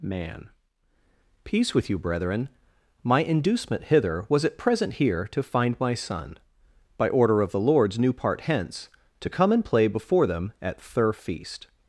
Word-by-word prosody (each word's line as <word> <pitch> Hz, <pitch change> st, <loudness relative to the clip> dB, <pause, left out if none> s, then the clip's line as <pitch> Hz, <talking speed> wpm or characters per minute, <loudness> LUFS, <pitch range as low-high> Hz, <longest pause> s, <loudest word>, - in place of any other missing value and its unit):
Man: 90 Hz, -4 st, -8 dB, 0.9 s
Peace 235 Hz, -1 st, 0 dB
with 130 Hz, -, +1 dB
you 100 Hz, -3 st, -2 dB
brethren; 90 Hz, -, -3 dB, 0.5 s
my 125 Hz, +6 st, +4 dB
inducement 165 Hz, +9 st, -1 dB
hither 110 Hz, -, +2 dB
Was 145 Hz, +1 st, +3 dB
at 160 Hz, -, -1 dB
present 230 Hz, -3 st, 0 dB
here 105 Hz, -, 0 dB
to 110 Hz, +6 st, -3 dB
find 120 Hz, -2 st, 0 dB
my 125 Hz, -1 st, 0 dB
Son, 120 Hz, -, -7 dB, 0.6 s
By -, -, +1 dB
order 115 Hz, -5 st, +4 dB
of 100 Hz, -4 st, -1 dB
the 100 Hz, -, -2 dB
Lords 115 Hz, -3 st, +3 dB
new 125 Hz, +1 st, +3 dB
part -, -, -3 dB
hence -, -, -4 dB, 0.3 s
To -, -, -6 dB
come 185 Hz, +4 st, +3 dB
and 230 Hz, -1 st, +3 dB
play 110 Hz, -, +3 dB
before 110 Hz, -, +2 dB
them 90 Hz, +3 st, -5 dB
at 90 Hz, 0 st, -6 dB
thir 110 Hz, -3 st, 0 dB
Feast. -, -, -10 dB
120 Hz, 165 wpm, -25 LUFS, 100-150 Hz, 0.9 s, my